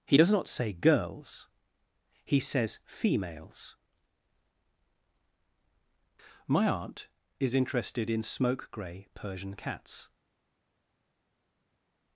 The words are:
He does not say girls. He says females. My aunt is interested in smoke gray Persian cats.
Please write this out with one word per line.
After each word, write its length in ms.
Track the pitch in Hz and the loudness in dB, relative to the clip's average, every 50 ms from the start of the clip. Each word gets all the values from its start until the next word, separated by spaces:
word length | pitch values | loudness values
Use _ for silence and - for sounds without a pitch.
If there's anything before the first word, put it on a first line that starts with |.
| _ | _
He 120 | - 147 | 6 8
does 160 | 139 165 185 | 8 8 8
not 160 | 214 190 - | 6 2 2
say 260 | - - - 123 110 | -2 -4 -4 -2 -4
girls. 760 | 95 85 - 160 156 113 90 87 90 - - - - - - _ _ _ _ _ _ _ _ _ _ _ _ _ _ _ _ | -4 4 4 6 6 6 2 -4 -8 -12 -14 -16 -16 -16 -18 _ _ _ _ _ _ _ _ _ _ _ _ _ _ _ _
He 140 | - 147 139 | 0 0 0
says 400 | - - - 135 113 107 - - _ | 0 0 0 0 0 0 -4 -10 _
females. 920 | - - - - 214 151 107 92 87 82 78 80 - - - - - - _ _ _ _ _ _ _ _ _ _ _ _ _ _ _ _ _ _ _ _ _ _ _ _ _ _ _ _ _ _ _ _ _ _ _ _ _ _ _ _ _ _ _ _ _ _ _ _ _ - - - - _ | -18 -6 -2 0 2 2 2 0 -4 -8 -12 -14 -16 -16 -16 -16 -16 -16 _ _ _ _ _ _ _ _ _ _ _ _ _ _ _ _ _ _ _ _ _ _ _ _ _ _ _ _ _ _ _ _ _ _ _ _ _ _ _ _ _ _ _ _ _ _ _ _ _ -20 -20 -20 -20 _
My 200 | - 135 170 220 190 | 0 2 2 4 2
aunt 400 | 110 87 87 - - - - _ _ _ _ _ _ _ | 0 -2 -4 -8 -12 -14 -16 _ _ _ _ _ _ _
is 160 | 135 123 120 | -2 0 2
interested 540 | 135 127 - - 123 110 - - 120 110 107 | 0 0 2 0 -2 -4 -2 -4 -4 -2 0
in 140 | 113 113 | 0 -2
smoke 460 | 110 - - - 127 123 131 127 - - | -2 -4 -2 0 0 0 0 -2 -6 -12
gray 360 | - 110 95 87 87 95 101 _ _ | -10 -10 -8 -8 -10 -12 -16 _ _
Persian 400 | - - 101 95 92 92 98 98 | -10 -8 -8 -6 -6 -8 -8 -10
cats. 540 | - - 135 98 - _ - - - - _ _ _ _ _ _ _ _ _ _ _ _ _ _ _ _ _ _ _ _ _ _ _ _ _ _ _ _ _ _ _ _ _ _ _ _ _ _ _ _ _ _ | -8 -8 -8 -8 -8 _ -14 -14 -14 -16 _ _ _ _ _ _ _ _ _ _ _ _ _ _ _ _ _ _ _ _ _ _ _ _ _ _ _ _ _ _ _ _ _ _ _ _ _ _ _ _ _ _